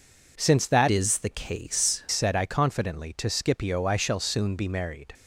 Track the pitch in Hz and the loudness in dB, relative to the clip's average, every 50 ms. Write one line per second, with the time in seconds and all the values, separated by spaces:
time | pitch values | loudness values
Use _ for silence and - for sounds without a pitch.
0 | _ - - - - - - - - - 151 127 - - 139 131 139 147 - 95 | _ -20 -20 -20 -20 -20 -10 -2 4 4 4 4 4 4 4 4 6 6 4 2
1 | 95 107 - - - 107 - - - - - 85 85 - - - - - - - | 4 2 0 0 -2 -6 -6 -6 -8 -8 -8 -8 -6 -6 -2 0 0 0 0 -2
2 | - - - - - 101 92 92 95 - - - 147 139 - - 98 98 78 78 | -4 -4 -2 0 0 2 2 0 -2 0 0 0 0 2 0 -2 -4 -4 -4 -6
3 | 78 82 - - - 113 - - - - 131 - 113 95 90 90 90 95 104 101 | -10 -10 -10 -6 -4 -2 -2 0 0 0 0 0 0 0 0 0 2 2 2 2
4 | - - 113 95 - - - - 104 101 95 90 101 92 95 92 90 82 76 - | 2 0 -2 -2 -2 -2 -2 0 0 0 -2 -2 -2 -2 -2 -2 -4 -4 -8 -12
5 | - - - - - | -14 -18 -20 -20 -20